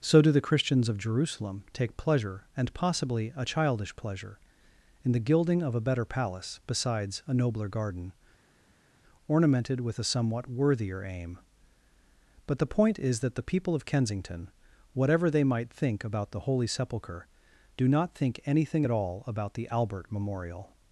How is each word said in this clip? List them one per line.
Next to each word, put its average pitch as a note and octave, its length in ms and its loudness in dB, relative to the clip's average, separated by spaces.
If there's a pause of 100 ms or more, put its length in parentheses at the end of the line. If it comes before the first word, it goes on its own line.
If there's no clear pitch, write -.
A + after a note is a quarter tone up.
So D#3 200 8
do D#3 80 6
the C#3+ 100 4
Christians C3 480 2
of G#2+ 80 -2
Jerusalem A2 640 -4 (100)
take A#2+ 220 -4
pleasure, G#2+ 520 -2 (100)
and B2+ 160 -2
possibly B2 640 -2
a B2+ 80 -4
childish B2+ 500 -2
pleasure, G2 440 -10 (680)
in B2+ 60 2
the A#2 80 2
gilding E3 420 2
of B2+ 140 -2
a A#2 60 0
better B2 240 0
palace, F#2+ 600 -6
besides A2 600 -4
a C3 80 -2
nobler A2+ 320 0
garden, F#2+ 460 -6 (1120)
ornamented C3+ 540 4
with A#2+ 180 -4
a A#2+ 60 -4
somewhat A#2 440 -2
worthier A#2 540 0
aim. F2+ 360 -10 (1080)
But C#3 120 -2
the D3+ 120 0
point G#3+ 300 4
is B2 180 0
that B2+ 160 -2
the - 80 -4
people F3+ 320 -2
of C#3+ 100 -4
Kensington, G2 640 -2 (440)
whatever D#3 360 2
they D3 140 4
might A#2 300 0
think A#2 320 -2
about G#2 260 -4
the G#2 100 -6
Holy B2+ 280 0
Sepulchre, G#2 580 -6 (500)
do B2+ 120 4
not D#3 260 2
think C3 320 -2
anything D3+ 380 2
at B2+ 80 2
all G2+ 360 -2
about G#2+ 280 -6
the A2+ 180 -6
Albert G#2 400 -2
Memorial. G2 580 -6 (220)